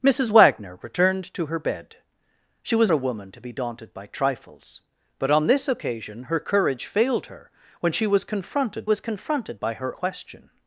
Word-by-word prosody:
Missus 265 -3 +4
Wagner 100 - +6
returned 185 0 0
to 170 - -1
her 165 +2 -4
bed. - - -6 0.7
She 230 - +2
was 225 -4 +5
a 150 -4 +2
woman 105 -7 -5
to - - -16
be 125 -1 -10
daunted 120 -3 -7
by 95 +1 -12
trifles 135 +4 -5 0.4
but 135 - -2
on 150 +1 +4
this 270 +2 +5
occasion 115 - -4
her 165 +5 -2
courage 190 - 0
failed 230 +5 0
her - - -18 0.3
when 170 -1 0
she 220 +6 +3
was 200 -1 +3
confronted 215 +3 -4
was 215 -1 +1
confronted 225 - -5
by 115 - -3
her 130 +1 -6
question. 185 +1 -6
170 Hz, 180 wpm, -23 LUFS, -, 0.7 s, Wagner